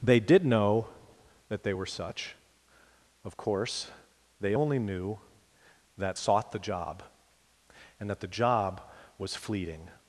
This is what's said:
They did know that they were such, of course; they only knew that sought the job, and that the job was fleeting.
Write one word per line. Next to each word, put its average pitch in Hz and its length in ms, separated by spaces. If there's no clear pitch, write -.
They 123 180
did 165 260
know 110 420
that 104 140
they 101 100
were 95 140
such, - 500
of 98 120
course; - 540
they 101 160
only 143 240
knew 101 400
that 95 220
sought 107 340
the 104 80
job, 90 440
and 104 100
that 101 100
the 107 80
job 104 540
was 98 180
fleeting. 85 540